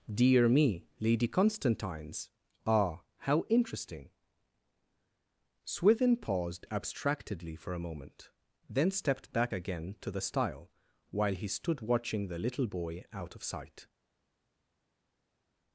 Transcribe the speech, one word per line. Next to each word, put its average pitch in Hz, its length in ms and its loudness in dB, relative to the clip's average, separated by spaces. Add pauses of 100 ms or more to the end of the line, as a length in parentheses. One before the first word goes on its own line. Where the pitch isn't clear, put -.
(100)
'Dear 120 380 6
me! 123 380 4 (120)
Lady 113 280 4
Constantine's 107 1040 0 (340)
ah, 101 360 2 (260)
how 147 220 2
interesting!' 156 600 0 (1500)
Swithin 233 540 4
paused 87 540 -2
abstractedly 101 840 -4
for 90 180 -8
a 87 120 -4
moment, 78 440 -10 (380)
then 139 220 2
stepped - 420 -4
back 120 220 0
again 90 500 -4
to - 100 -4
the 92 100 -4
stile, 92 500 -4 (400)
while 104 240 0
he 92 120 -6
stood - 340 -4
watching 110 480 -2
the 85 100 -4
little 120 280 -2
boy 87 460 -6
out 92 240 -8
of - 80 -12
sight. - 440 -10 (1900)